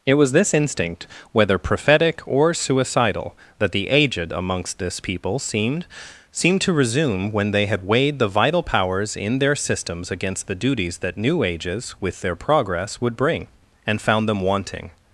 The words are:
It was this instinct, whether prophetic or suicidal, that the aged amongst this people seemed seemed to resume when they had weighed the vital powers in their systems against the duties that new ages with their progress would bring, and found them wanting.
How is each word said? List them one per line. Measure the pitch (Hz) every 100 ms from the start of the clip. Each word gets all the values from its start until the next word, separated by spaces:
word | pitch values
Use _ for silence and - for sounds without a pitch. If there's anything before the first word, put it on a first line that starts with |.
It | -
was | 143 139
this | 143 208
instinct, | 156 147 - 85 85 - - -
whether | 113 101 95
prophetic | - 101 - 151 165 -
or | - 131 160
suicidal, | 165 - 131 131 139 117 90 - - - _
that | 104
the | 98 98
aged | 143 143 101 85
amongst | 85 92 92 87 -
this | 87 -
people | - 90 90 123
seemed | - 107 110 156 - - - - _
seemed | - 165 190
to | -
resume | 160 123 127 156 92 101
when | 107 104
they | 101 104
had | 101 95
weighed | 117 143 143
the | 107
vital | 101 123 170
powers | - 107 92 92 104 -
in | 101 131
their | 143 143
systems | - 104 - 85 87
against | 92 95 95 -
the |
duties | 92 123 135 87 -
that | 92 92
new | 117 175
ages | 98 82 90 110 - -
with | 190 -
their | 95 85
progress | - 151 104 87 101 -
would | 120 117
bring, | 139 117 - _ _ _ -
and | 107
found | - 110 110
them | 104
wanting. | 95 98 90 80 82 - _